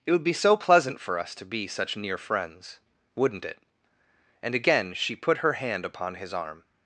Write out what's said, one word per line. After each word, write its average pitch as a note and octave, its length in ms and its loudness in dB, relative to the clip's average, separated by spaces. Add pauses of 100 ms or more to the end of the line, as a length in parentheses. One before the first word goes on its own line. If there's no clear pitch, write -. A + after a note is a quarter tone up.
It D#3 60 0
would E3+ 120 4
be E3+ 100 2
so G3+ 240 6
pleasant F3 420 6
for F2+ 200 -4
us - 160 -6
to G2+ 100 -14
be G2+ 220 -6
such - 280 -4
near G2+ 220 -4
friends; F2+ 640 -6 (360)
wouldn't A#2 300 0
it?" - 140 -10 (840)
And A#2+ 140 -4
again A#2 380 2
she - 220 -4
put D#3+ 240 0
her D3+ 140 0
hand A2 320 -4
upon F2+ 300 -6
his F#2 180 -10
arm. D#2+ 300 -8 (220)